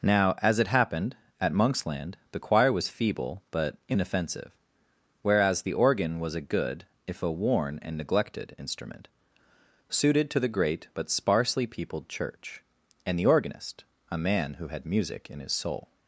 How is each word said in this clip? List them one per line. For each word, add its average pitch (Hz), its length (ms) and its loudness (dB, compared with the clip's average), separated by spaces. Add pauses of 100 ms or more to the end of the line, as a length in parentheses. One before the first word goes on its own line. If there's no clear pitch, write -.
Now, 101 400 4
as 107 160 4
it 110 100 2
happened, 113 480 2 (240)
at 87 140 0
Monksland 87 600 0 (160)
the - 80 -8
choir 120 340 4
was 90 160 -2
feeble, 90 600 -2
but 78 260 -2 (100)
inoffensive; 95 640 -2 (720)
whereas 101 400 4
the 92 120 -4
organ 98 460 2
was 82 140 -2
a 80 80 -4
good, 71 440 -2 (200)
if - 160 -8
a 85 100 0
worn 82 520 -2
and 80 140 -6
neglected - 600 -2
instrument, - 500 -12 (840)
suited 147 420 2
to - 80 0
the 123 80 2
great 85 460 0
but 80 160 -6
sparsely 117 560 2
peopled 82 420 -8
church, - 540 -8 (420)
and 90 140 0
the 90 80 2
organist, - 580 0 (240)
a 85 100 -4
man 82 360 0
who 76 140 -8
had 73 180 -8
music 85 440 -2
in 71 100 -10
his - 120 -8
soul. - 360 -6 (180)